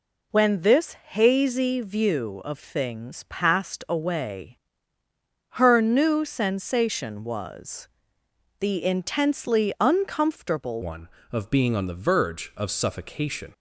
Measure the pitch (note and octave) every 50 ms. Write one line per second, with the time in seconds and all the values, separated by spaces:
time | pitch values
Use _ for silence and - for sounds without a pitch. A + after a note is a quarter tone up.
0 | _ _ _ _ _ _ - G#3+ G#3+ G#3 G#3 F3 D#3+ G3+ A#3+ D#4 E4 - - -
1 | _ - - G#3+ A3 A#3+ C4 C4+ C#4 C4 A#3+ B3+ C4 B3+ B3+ B3+ A3+ F#3+ F#3+ G#3+
2 | A3 G#3 E3+ C#3 A#2 G#2+ G2 G2 - - D3 - - - - D#3+ C3 B2 A#2 A2
3 | A2+ B2 - - - _ - - F3+ E3+ E3+ F#3+ F#3+ - - - - - E3+ D#3+
4 | D#3 F3 F3 D#3+ C3+ A2 G2 F#2+ E2+ G#2 - _ _ _ _ _ _ _ _ _
5 | _ _ _ _ _ _ _ _ _ _ - - B3+ B3 A#3+ A#3 A3 A3 A#3 C4
6 | D4+ D#4+ D#4 D4+ D#4 - - - G#3+ F#3+ F#3+ G3 - - - A#3+ A#3 A3+ - -
7 | C#3 A2+ G#2 G2+ G#2+ A#2 A#2 G#2+ F#2 - G1+ - - - - - - _ _ _
8 | _ _ _ _ _ _ _ _ _ _ _ _ G3 G#3 G3 F3+ A#2+ F#3 F#3 F#3
9 | F3+ - - D4 C#4+ C#4+ C#4+ - - B3+ A3+ A3 G#3+ G3+ - _ G3 B3+ E4 F#4+
10 | G4 - - - D4+ D#4+ - - - - E3 D3 - B2 A#2 A2+ F#2+ E2+ D#2+ D#2+
11 | E2 - - - _ _ - A2+ G2+ - - C3+ B2+ B2 A#2 G#2 F#2+ F2+ E2+ F2
12 | G2+ D#3+ F#3+ F3+ A2 E2+ E2 E2 - - _ - G#2+ F#2+ - - - G2+ - -
13 | F2 - - - D3 D3 - - - - - _